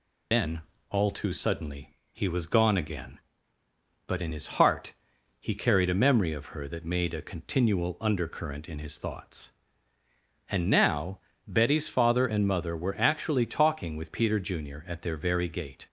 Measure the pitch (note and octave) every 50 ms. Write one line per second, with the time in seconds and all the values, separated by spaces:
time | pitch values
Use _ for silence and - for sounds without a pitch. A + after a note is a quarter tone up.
0 | _ _ _ _ _ _ A2+ A#2+ F#2 D#2 E2 E2 - _ _ _ _ _ - G2
1 | G#2 G#2 G2 - - G2 F2+ - - A2 F#2+ - E2 D2+ C#2+ C#2+ C2+ - _ _
2 | _ _ _ - G#2 F#2 E2 F2+ D#2+ - - A2+ A2 A2 G#2 F2+ D2+ D2+ D2+ B1+
3 | A#1+ B1+ C2 - _ _ _ _ _ _ _ _ _ _ _ _ _ _ _ _
4 | _ - F#2+ E2+ F2 D#2+ D2+ D2+ - - - - D#3+ A2+ D#2+ D2+ - - - _
5 | _ _ _ _ _ _ _ _ - - G2 - - B2 G#2+ F#2+ F2+ F2 F2+ F#2+
6 | A#2+ C#3+ C3+ A2+ F#2+ D#2+ D#2 C#2+ - - - D2 C#2+ C#2+ E2 E2 E2 E2 F2+ F2+
7 | F2 E2 D#2+ D#2 - - - E2 - - - C3+ B2 A2 G2+ F2+ F2 F2 F2 -
8 | A2+ G#2+ G#2+ F2 E2+ D#2+ - - - D2 C#2+ D2 D2+ - D#2+ D2 D2+ D2+ - -
9 | - E2+ - - - _ - - - - _ _ _ _ _ _ _ _ _ _
10 | _ _ _ _ _ _ _ _ _ - G#2 F#2+ E2+ F#2 B2+ G3 G#3+ B2 E2 D2
11 | D#2 F#2 F#2+ - _ _ _ _ _ - F#2 A2 A2+ B2 D3 D#3 C#3+ - - C3
12 | A#2+ A#2+ A#2 B2 B2+ A2+ G#2+ G#2 G2+ G2 G2 F2 E2+ E2+ E2+ D#2+ E2+ F#2+ F#2+ -
13 | A2 C3+ D#3 - - - D3 C3 A#2+ A2+ - - D3+ D#3 D3 - - E2 D#2 D#2
14 | D#2+ - - - A#2 G#2+ G#2+ G#2 F#2 - F#2 D#2+ D2+ C#2+ C#2 D2+ D#2+ F2 F2 E2
15 | - F2 D#2+ D2+ D#2+ F2+ F2+ F2 F2+ E2+ D#2 F2 D#2 C#2+ - - - _